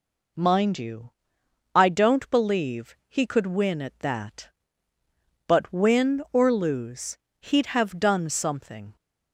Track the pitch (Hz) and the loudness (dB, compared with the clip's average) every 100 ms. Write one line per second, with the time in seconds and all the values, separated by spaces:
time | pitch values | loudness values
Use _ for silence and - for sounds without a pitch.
0 | _ _ _ - 175 185 208 180 113 113 | _ _ _ -2 2 2 0 -2 -8 -12
1 | 117 _ _ _ _ _ _ 175 185 170 | -16 _ _ _ _ _ _ 4 4 4
2 | 214 269 - 247 208 196 139 117 117 _ | 4 2 2 0 2 -2 -2 -6 -10 _
3 | _ - 247 240 190 180 202 160 135 _ | _ -4 0 0 0 -2 -2 -2 -6 _
4 | 143 117 104 - - _ _ _ _ _ | -4 -4 -6 -14 -20 _ _ _ _ _
5 | _ _ _ _ - 170 - 180 214 240 | _ _ _ _ 2 2 2 0 2 2
6 | 262 277 294 247 254 226 165 131 117 123 | 2 -2 -2 2 2 2 -2 -2 -6 -12
7 | - - _ _ - 285 277 247 214 175 | -14 -14 _ _ -2 0 0 -2 -2 0
8 | 208 190 160 - 160 143 - 110 104 - | 0 0 -2 -4 -4 -6 -12 -18 -18 -20
9 | _ _ _ | _ _ _